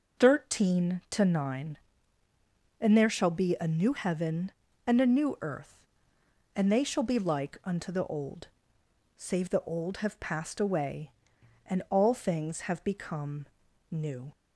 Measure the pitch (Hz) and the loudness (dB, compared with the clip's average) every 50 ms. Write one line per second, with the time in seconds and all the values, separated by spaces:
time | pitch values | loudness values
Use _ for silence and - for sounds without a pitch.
0 | _ _ _ _ 247 254 285 302 - _ - - 208 185 180 180 175 175 185 180 | _ _ _ _ 6 6 6 6 0 _ -2 0 2 2 2 2 0 0 -2 -4
1 | _ _ - - 208 185 170 156 139 135 131 131 143 160 147 - _ _ _ _ | _ _ 0 2 2 4 4 0 -2 -4 -6 -6 -8 -10 -12 -14 _ _ _ _
2 | _ _ _ _ _ _ _ _ _ _ _ _ _ _ _ _ 233 220 208 220 | _ _ _ _ _ _ _ _ _ _ _ _ _ _ _ _ 4 6 8 8
3 | 220 220 - - 190 175 170 165 185 175 170 - 165 165 160 165 180 240 285 - | 6 4 2 2 0 0 2 0 0 0 0 -2 -2 -2 0 2 0 0 0 0
4 | - 190 165 156 165 160 160 165 180 190 _ _ _ _ _ _ _ - 240 240 | -2 -4 -2 -2 -2 -2 -2 -4 -4 -6 _ _ _ _ _ _ _ 2 2 4
5 | 262 247 240 277 302 277 - - - 156 131 - - - - _ _ _ _ _ | 4 4 4 2 2 -2 -4 -6 -8 -8 -8 -10 -14 -18 -20 _ _ _ _ _
6 | _ _ _ _ _ _ _ _ _ _ _ - 196 196 208 247 285 - - 311 | _ _ _ _ _ _ _ _ _ _ _ 0 2 2 2 2 0 0 -2 -2
7 | 240 220 254 240 190 180 151 139 139 147 - - _ 190 175 170 - - 175 185 | 0 0 0 0 0 0 -2 -2 -4 -6 -10 -12 _ -4 -4 -4 -4 -4 -4 -4
8 | - - 160 151 139 139 - 170 - - _ _ _ _ _ _ _ _ _ _ | -4 -2 -4 -6 -6 -8 -12 -14 -18 -20 _ _ _ _ _ _ _ _ _ _
9 | _ _ _ _ - - 196 180 185 175 - 185 - - 165 165 165 180 190 - | _ _ _ _ -6 -4 -2 -2 -2 0 -2 -2 -2 -2 -6 -4 -4 -6 -6 -4
10 | 208 208 - _ - - 165 156 160 - - - 208 202 190 156 143 139 139 143 | -4 -6 -6 _ -8 -6 -6 -6 -6 -8 -4 -2 -2 0 0 -2 -2 -4 -6 -10
11 | 156 - _ _ _ _ _ _ - - _ _ _ - 185 180 - _ 196 190 | -12 -14 _ _ _ _ _ _ -20 -20 _ _ _ -4 -4 -4 -2 _ 2 4
12 | 196 226 247 - - 190 170 156 156 160 165 - - - 175 160 _ 202 196 - | 4 4 2 2 -2 -2 -2 -2 -4 -6 -8 -8 -6 -6 -6 -4 _ -6 -4 -4
13 | - - 170 151 147 147 147 147 143 _ _ _ _ _ _ _ _ _ 175 156 | -8 -8 -8 -6 -6 -6 -8 -10 -12 _ _ _ _ _ _ _ _ _ -8 -6
14 | 156 151 135 123 127 151 - _ _ _ _ | -6 -6 -8 -8 -12 -14 -18 _ _ _ _